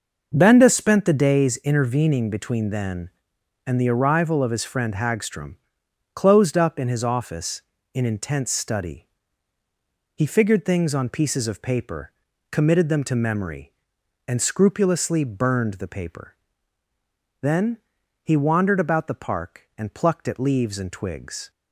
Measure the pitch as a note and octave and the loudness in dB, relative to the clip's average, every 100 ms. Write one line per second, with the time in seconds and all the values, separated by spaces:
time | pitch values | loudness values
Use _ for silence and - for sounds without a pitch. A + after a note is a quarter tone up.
0 | _ _ _ C3 F#3+ B3 B3+ - - G#3 | _ _ _ 4 8 10 8 6 2 2
1 | F#3 C#3 C#3 C#3 C3+ A#2 C#3+ D3 B2+ C#3 | 2 2 4 4 2 0 0 0 2 2
2 | D#3+ C3+ A2 G2+ - A#2 G#2+ G#2 G2 F2+ | 2 0 -2 -4 -4 -4 -2 -4 -4 -6
3 | F2 _ _ _ _ _ - B2+ B2 A#2+ | -10 _ _ _ _ _ -4 0 0 2
4 | C3+ D#3+ E3 D#3 B2 A2+ - C3 A#2 G2 | 2 2 0 0 0 -4 -4 -4 -4 -4
5 | A#2+ A2+ - E2 D2 - _ _ _ _ | -4 -4 -8 -12 -14 -16 _ _ _ _
6 | _ - F#3+ G#3 F#3 F3 E3 - B2 A#2+ | _ 0 6 6 4 2 0 0 -4 -2
7 | A#2+ B2 - E2+ - - _ _ _ C3 | -2 -2 -4 -10 -10 -12 _ _ _ -4
8 | B2 G#2+ - C#3+ B2+ - - G#2+ F2+ C#2+ | -2 -4 -4 -6 -4 -6 -4 -6 -6 -12
9 | _ _ _ _ _ _ _ _ _ _ | _ _ _ _ _ _ _ _ _ _
10 | _ - D3+ - G#3 G#3+ - F3+ E3 C#3 | _ -4 0 2 2 2 2 0 0 -2
11 | B2 - D3+ C#3 A2+ G2+ - B2+ - D#2+ | -4 -4 -2 -2 -4 -6 -4 -4 -4 -12
12 | C2 _ _ _ _ - D3+ E3+ D#3 D#3 | -12 _ _ _ _ 0 2 2 2 -2
13 | C3+ A#2+ A#2 G#2 F2+ C#2+ C#2 _ _ _ | -2 -2 0 -2 -4 -10 -16 _ _ _
14 | _ _ - B2 - - G3 - F#3+ E3+ | _ _ -8 -4 -4 2 2 4 0 0
15 | - E3 C3+ G2 B2+ B2+ A2+ F#2 G2 G2+ | -2 -2 -2 -2 0 0 -2 -6 -10 -10
16 | E2+ - - _ _ _ _ _ _ _ | -10 -12 -20 _ _ _ _ _ _ _
17 | _ _ _ _ C#3 E3 A3 A#3 _ _ | _ _ _ _ -2 0 0 -4 _ _
18 | _ _ - D#3 C#3+ E3 F#3+ G3 D#3+ D#3+ | _ _ 0 2 2 2 2 0 0 -2
19 | - A#2 - F#2 E2+ - _ - G#2+ - | -2 -10 -6 -6 -6 -16 _ -10 -10 0
20 | E3+ D#3 - - C3+ C3 A#2 G2 F#2 - | -2 0 -6 -4 -2 0 -2 -4 -10 -8
21 | G2 D2 B1+ - - _ _ | -8 -8 -12 -16 -16 _ _